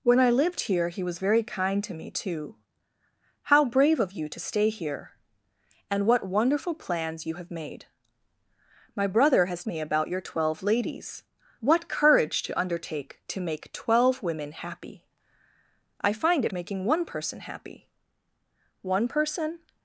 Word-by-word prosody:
When 245 0 +6
I 250 -1 +6
lived 300 +9 +2
here 175 -5 0
he 180 +2 -6
was 175 -1 -4
very 215 +4 +3
kind 200 -2 -1
to 205 - -6
me 160 - -10
too. 165 0 -5 0.9
How 290 +1 +6
brave 275 +5 +4
of 195 -4 0
you 155 -6 -5
to - - -10
stay 210 0 +1
here! 165 -10 -6 0.8
And 200 +1 +1
what 240 -3 +4
wonderful 255 - +1
plans 165 - -4
you 160 - -3
have 175 +1 -12
made! 165 -3 -8 1.1
My 200 - +1
brother 225 +1 +5
has 175 -1 -6
me 160 - -3
about 155 0 0
your 185 +1 -3
twelve 155 -1 -2
ladies. 220 +4 -2 0.4
What 325 +7 +3
courage 300 - +5
to - - -4
undertake 170 -5 -4
to 190 - -4
make 160 -4 -5
twelve 245 +3 +3
women 155 -5 -4
happy. 160 - -11 1.0
I 205 - +2
find 295 +4 +2
it - - -2
making 185 +1 -5
one 315 +8 +2
person - - -5
happy." - - -12 0.9
"One 190 +5 +1
person? 310 +3 -2
200 Hz, 155 wpm, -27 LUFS, 170-250 Hz, 1.1 s, When